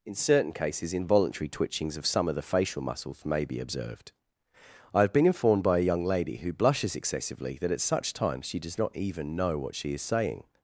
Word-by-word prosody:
In 105 Hz, -, -10 dB
certain 145 Hz, +6 st, +4 dB
cases 80 Hz, +2 st, -3 dB
involuntary 90 Hz, -3 st, +2 dB
twitchings 75 Hz, +2 st, -3 dB
of 75 Hz, -, -9 dB
some -, -, +3 dB
of -, -, -1 dB
the -, -, -3 dB
facial 95 Hz, -5 st, 0 dB
muscles 65 Hz, -2 st, -7 dB
may 75 Hz, 0 st, -1 dB
be 60 Hz, -3 st, -7 dB
observed. 60 Hz, -1 st, -7 dB, 0.8 s
I 100 Hz, -, +6 dB
have 100 Hz, -1 st, +4 dB
been 145 Hz, +5 st, +7 dB
informed 115 Hz, -, +4 dB
by 90 Hz, -1 st, +4 dB
a 90 Hz, -, +3 dB
young 85 Hz, -1 st, +1 dB
lady, 90 Hz, -1 st, -1 dB
who 85 Hz, +2 st, -5 dB
blushes 80 Hz, -, +2 dB
excessively, 65 Hz, +1 st, -4 dB
that -, -, -1 dB
at -, -, -1 dB
such -, -, +1 dB
times 65 Hz, +3 st, -3 dB
she 90 Hz, -, -4 dB
does 85 Hz, +1 st, -9 dB
not 110 Hz, -1 st, -1 dB
even 80 Hz, -6 st, -5 dB
know 90 Hz, -3 st, 0 dB
what 70 Hz, -, -7 dB
she 70 Hz, -, -4 dB
is 70 Hz, -, -5 dB
saying. 115 Hz, +9 st, -1 dB
85 Hz, 215 wpm, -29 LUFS, 75-95 Hz, 0.8 s, been